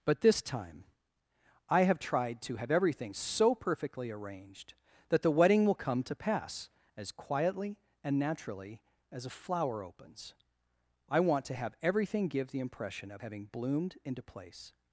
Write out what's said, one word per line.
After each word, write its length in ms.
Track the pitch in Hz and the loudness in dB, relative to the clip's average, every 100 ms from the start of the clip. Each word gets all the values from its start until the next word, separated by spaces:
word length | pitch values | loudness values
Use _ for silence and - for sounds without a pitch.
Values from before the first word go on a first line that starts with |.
But 160 | - 151 | 0 4
this 200 | 226 - | 6 4
time 440 | - 123 87 76 - _ _ _ _ _ _ _ _ | -4 -8 -8 -16 -20 _ _ _ _ _ _ _ _
I 140 | 170 | 4
have 160 | 185 170 | 4 2
tried 420 | - 139 123 120 | 0 0 0 -6
to 140 | - 113 | -8 -6
have 140 | 117 | 2
everything 420 | 165 185 135 110 | 4 4 0 -8
so 420 | - - - 240 | -8 -8 4 4
perfectly 560 | 247 - 160 147 - 123 | 4 -2 -2 -4 -6 -8
arranged 640 | 104 101 98 98 98 - - _ _ _ | -8 -10 -12 -16 -20 -20 -20 _ _ _
that 120 | 160 | 2
the 100 | 170 | 4
wedding 340 | 147 175 208 | 8 8 8
will 100 | 208 | 6
come 280 | 185 - 123 | 2 0 -2
to 120 | - | -2
pass 540 | 147 208 202 78 - - _ _ - | -6 -2 -2 -4 -12 -14 _ _ -14
as 140 | 98 | -12
quietly 640 | - - 139 170 190 202 202 _ _ | -14 -6 0 0 -2 -8 -10 _ _
and 140 | 143 139 | -2 0
naturally 640 | 143 160 - 95 98 110 _ _ _ | 0 -4 -8 -10 -12 -16 _ _ _
as 140 | 135 | -12
a 40 | 123 | -12
flower 540 | - - 175 143 110 | -14 -6 -2 -2 -2
opens. 500 | 90 - - - - _ _ _ _ _ _ _ _ | -8 -14 -20 -18 -20 _ _ _ _ _ _ _ _
I 100 | 151 | 2
want 260 | 180 139 | 2 0
to 80 | - | -4
have 200 | 123 113 _ | -8 -8 _
everything 460 | 165 202 202 214 185 | -2 0 -2 -2 -2
give 220 | 135 131 | -2 -4
the 100 | 135 | -6
impression 520 | 127 - 101 - 101 | -6 -6 -8 -8 -12
of 100 | 101 | -12
having 260 | 113 104 | -10 -10
bloomed 520 | 104 120 127 143 180 - | -10 -6 -2 -2 -4 -8
into 180 | 143 127 | -10 -10
place." 520 | - - 87 - - _ _ | -10 -16 -16 -18 -20 _ _